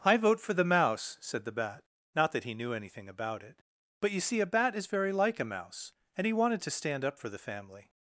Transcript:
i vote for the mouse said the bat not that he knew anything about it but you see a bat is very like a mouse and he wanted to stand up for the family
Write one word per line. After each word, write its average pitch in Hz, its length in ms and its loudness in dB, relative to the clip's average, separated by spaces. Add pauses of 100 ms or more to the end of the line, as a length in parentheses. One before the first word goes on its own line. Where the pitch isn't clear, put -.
i 202 140 6
vote 220 220 4
for - 160 -2
the 175 100 4
mouse 165 560 2
said 110 240 -6
the 113 60 -6
bat 107 320 -6 (320)
not 156 160 4
that 113 120 -2
he 117 120 -8
knew 120 180 -4
anything 104 340 -10
about 107 360 -6
it 123 180 -20 (380)
but 208 100 2
you 196 100 0
see 226 200 0
a 202 80 2
bat 226 260 2
is 202 140 -6
very 196 240 0
like 196 280 2
a 123 60 0
mouse 95 460 -8 (240)
and 185 100 -2
he 220 80 2
wanted 226 300 2
to 147 80 -6
stand 139 340 -4
up 135 140 -2
for 117 100 -6
the 101 80 -8
family 101 540 -12 (180)